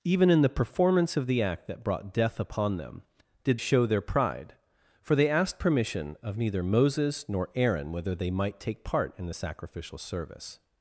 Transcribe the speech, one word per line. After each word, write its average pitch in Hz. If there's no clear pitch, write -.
Even 180
in 160
the 139
performance 180
of 131
the 123
act 90
that -
brought 101
death 113
upon 104
them, 65
did 123
show 123
their 104
pride, 78
for 151
they 147
asked 170
permission 104
of 104
neither 104
Moses 139
nor 92
Aaron 90
whether 87
they 90
might 98
take -
part 107
in 90
the 82
sacrificial -
service. -